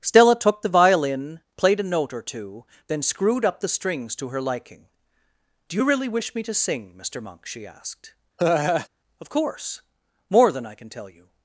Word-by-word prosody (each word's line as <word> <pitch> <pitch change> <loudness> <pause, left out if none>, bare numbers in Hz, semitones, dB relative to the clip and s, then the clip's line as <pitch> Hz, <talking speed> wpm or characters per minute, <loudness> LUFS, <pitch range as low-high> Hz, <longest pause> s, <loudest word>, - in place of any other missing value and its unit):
Stella 235 +1 +8
took 210 -2 +1
the 215 - -1
violin, 165 -5 +3 0.2
played 195 +2 +3
a 195 -3 -4
note 155 -6 -1
or 120 -3 -9
two, 110 -2 -11 0.2
then 155 -2 -4
screwed 220 - +1
up 185 - -1
the 195 - -4
strings 145 - -3
to 135 0 -8
her 135 +1 -5
liking. 130 -2 -7 0.8
"Do 180 - -8
you 250 - +2
really 270 -2 +1
wish 230 -1 -4
me 230 - -4
to 220 0 -7
sing, 100 - -2
Mister 95 +6 -8
Monk?" 95 -6 -17
she - - -11
asked. - - -13 1.0
"Of - - -17
course; 305 +10 -4 0.5
more 240 +5 +6
than 135 -3 -8
I 110 -1 -14
can 110 +1 -19
tell 100 -2 -13
you." 90 0 -29
165 Hz, 190 wpm, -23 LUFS, -, 1.0 s, Stella